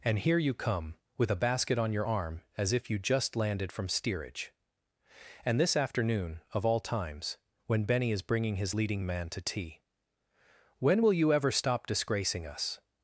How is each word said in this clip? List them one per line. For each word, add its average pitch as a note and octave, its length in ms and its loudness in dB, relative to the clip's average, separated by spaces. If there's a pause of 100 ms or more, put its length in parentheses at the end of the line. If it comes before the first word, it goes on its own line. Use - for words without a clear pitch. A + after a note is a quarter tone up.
And G#2+ 160 2
here E3 200 4
you C#3+ 160 0
come D#2+ 400 -4 (220)
with A#2 120 2
a F2 60 2
basket A#2+ 420 0
on A2+ 160 0
your G#2 140 0
arm F2 380 -2 (140)
as G2+ 160 0
if A#2+ 160 -2
you G#2+ 100 0
just B2+ 360 0
landed G#2 380 -2
from F#2+ 160 -4
steerage! D#2 640 -4 (920)
And A#2+ 140 2
this E3+ 160 2
afternoon, A2 640 0 (120)
of G#2 120 0
all A2+ 140 4
times, D#2+ 600 -6 (280)
when A2 160 2
Benny B2 300 0
is G2 100 -2
bringing A2+ 340 0
his G2 200 -2
leading G#2 320 0
man F2 240 -4
to F#2 100 -8
tea. F2 400 -8 (1000)
When F3+ 240 4
will A3 120 6
you D#3 200 4
ever C#3 200 4
stop - 340 0
disgracing G2+ 580 0
us?" - 360 -8 (240)